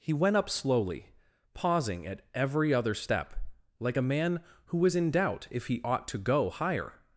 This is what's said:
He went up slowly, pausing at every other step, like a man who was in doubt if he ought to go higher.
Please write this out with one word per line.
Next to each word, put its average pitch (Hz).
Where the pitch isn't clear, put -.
He 156
went 185
up 202
slowly, 110
pausing 113
at 95
every 143
other 113
step, -
like 123
a 127
man 165
who 175
was 170
in 170
doubt 170
if 123
he 120
ought 120
to -
go 117
higher. 156